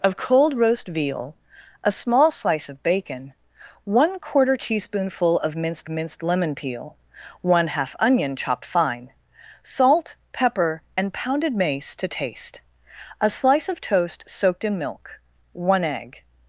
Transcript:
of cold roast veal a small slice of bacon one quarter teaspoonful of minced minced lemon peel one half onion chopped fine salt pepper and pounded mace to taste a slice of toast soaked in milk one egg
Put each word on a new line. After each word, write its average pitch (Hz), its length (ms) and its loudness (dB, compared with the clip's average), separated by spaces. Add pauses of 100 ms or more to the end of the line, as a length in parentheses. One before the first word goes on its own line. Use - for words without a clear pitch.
of 196 140 2
cold 277 400 4
roast 233 300 2
veal 147 480 -6 (480)
a 208 80 2
small 262 400 4
slice 165 380 0
of 139 140 -16
bacon 139 480 -2 (520)
one 302 360 2
quarter 269 380 2
teaspoonful 190 840 -2
of 156 140 -4
minced 165 340 -6
minced 160 340 -6
lemon 170 340 0
peel 127 400 -10 (440)
one 170 280 4
half 143 320 -4
onion 190 340 2
chopped - 300 -4
fine 127 440 -2 (540)
salt 277 540 2 (160)
pepper 170 500 -2 (140)
and 196 160 -2
pounded 285 420 -2
mace 151 400 -2
to 185 140 -4
taste - 520 -4 (600)
a 214 100 4
slice 277 380 4
of 349 100 -4
toast 175 480 -2
soaked - 380 0
in 208 120 0
milk - 440 -8 (320)
one 180 320 0
egg 127 360 -6 (280)